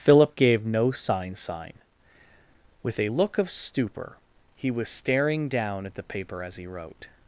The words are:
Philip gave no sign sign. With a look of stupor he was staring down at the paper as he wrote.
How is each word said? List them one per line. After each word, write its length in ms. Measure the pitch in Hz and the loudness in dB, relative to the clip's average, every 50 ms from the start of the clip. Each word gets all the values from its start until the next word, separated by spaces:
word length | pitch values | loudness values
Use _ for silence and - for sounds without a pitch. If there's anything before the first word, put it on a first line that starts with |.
Philip 340 | - 147 143 147 151 - _ | 8 8 8 8 8 6 _
gave 300 | - 135 123 117 107 110 | 4 4 4 4 4 2
no 240 | 113 110 113 117 127 | -2 0 2 2 0
sign 460 | 131 - - - 107 92 92 92 92 | 0 -2 -2 0 -2 -2 -2 -8 -8
sign. 380 | - - - 87 82 80 82 - - _ _ _ _ _ _ _ _ - _ _ _ _ _ _ _ _ - _ _ | -8 -8 -8 -8 -8 -10 -14 -16 -20 _ _ _ _ _ _ _ _ -20 _ _ _ _ _ _ _ _ -20 _ _
With 180 | - 120 110 - | -8 -6 -2 -2
a 100 | 107 | -2
look 300 | 104 117 151 196 208 - | -2 0 0 0 0 2
of 140 | - 190 180 | -2 -2 -2
stupor 680 | - - - - - 139 123 104 _ - - - - _ _ _ _ _ _ _ _ | -4 -6 -8 -4 -2 -2 -2 -2 _ -12 -14 -14 -16 _ _ _ _ _ _ _ _
he 140 | _ - 131 | _ -4 -4
was 180 | 120 117 113 - | -2 -2 -2 -2
staring 600 | - - - - 127 135 143 151 156 156 151 135 | -4 -2 0 0 0 2 2 0 0 -2 -2 -2
down 380 | 131 120 110 104 101 98 98 | -2 -2 -2 -2 -4 -6 -8
at 100 | 98 - | -8 -10
the 80 | - - | -12 -12
paper 360 | - - 101 92 - 92 90 90 | -8 -8 -8 -8 -8 -10 -10 -10
as 100 | 90 87 | -10 -10
he 120 | 92 90 | -12 -12
wrote. 420 | 90 92 90 82 73 - _ - - _ _ _ | -12 -12 -12 -12 -14 -16 _ -20 -20 _ _ _